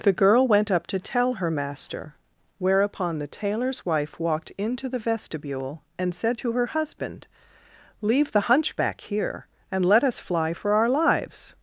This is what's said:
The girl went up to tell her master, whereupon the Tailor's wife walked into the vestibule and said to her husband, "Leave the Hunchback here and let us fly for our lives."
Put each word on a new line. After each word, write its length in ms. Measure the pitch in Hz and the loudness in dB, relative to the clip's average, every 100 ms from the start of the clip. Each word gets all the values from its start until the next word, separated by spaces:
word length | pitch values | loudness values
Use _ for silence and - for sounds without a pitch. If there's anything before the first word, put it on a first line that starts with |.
The 100 | 202 | 2
girl 340 | 185 196 233 262 | 4 6 6 6
went 240 | 208 214 | 4 4
up 160 | 180 - | 0 0
to 120 | 190 | -6
tell 360 | - 240 247 | -2 0 0
her 160 | 214 175 | 0 -2
master, 640 | 151 143 143 - 92 147 - _ _ _ _ | -2 -4 -6 -8 -8 -10 -16 _ _ _ _
whereupon 640 | 185 190 202 - 180 160 | 0 2 0 -2 -2 -2
the 80 | 147 | -6
Tailor's 580 | - 202 214 254 254 | -4 -4 -2 -2 -4
wife 340 | - 156 147 - | 0 0 -2 -2
walked 300 | 170 160 - - | 0 0 -4 -6
into 320 | 214 247 262 | -4 -4 -4
the 80 | 240 | -2
vestibule 880 | 226 226 - 156 147 135 131 160 _ - | -2 -2 -4 -6 -4 -4 -4 -8 _ -4
and 160 | 180 | -4
said 240 | 175 226 240 | 0 -2 -2
to 160 | 247 | -2
her 140 | 233 240 | -2 -2
husband, 600 | 311 302 - 117 104 - _ _ - - - - _ | -2 -4 -6 -8 -8 -18 _ _ -20 -20 -20 -20 _
"Leave 300 | 208 262 294 | 0 2 2
the 160 | 208 - | 0 4
Hunchback 540 | 269 - - 123 92 | 2 2 0 -2 -2
here 460 | - 208 180 - - _ _ | -6 -4 -2 -6 -14 _ _
and 160 | 190 | 0
let 200 | 180 214 | 4 4
us 140 | 277 - | 4 -2
fly 340 | - 170 160 | -4 -2 0
for 180 | 170 208 | -2 0
our 160 | 214 233 | 2 2
lives." 680 | 269 320 147 - - - - | 2 2 0 -2 -12 -16 -18